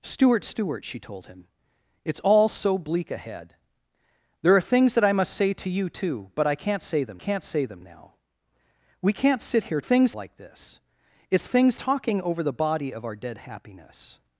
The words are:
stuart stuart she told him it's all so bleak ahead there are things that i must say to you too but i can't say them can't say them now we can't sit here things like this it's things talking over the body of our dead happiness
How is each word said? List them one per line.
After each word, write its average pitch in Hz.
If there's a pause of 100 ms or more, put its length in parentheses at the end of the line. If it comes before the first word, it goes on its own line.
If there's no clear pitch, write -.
stuart 247
stuart 165
she -
told 98
him 92 (560)
it's -
all 214
so 196
bleak 165
ahead 95 (880)
there 180
are 190
things 254
that 214
i 202
must 190
say 196
to -
you 185
too 120
but 147
i 147
can't 202
say 151
them 98
can't 196
say 147
them 95
now 87 (840)
we 196
can't 269
sit -
here 151
things 254
like 98
this - (500)
it's -
things 254
talking 247
over 170
the 147
body 151
of 110
our 110
dead 117
happiness - (180)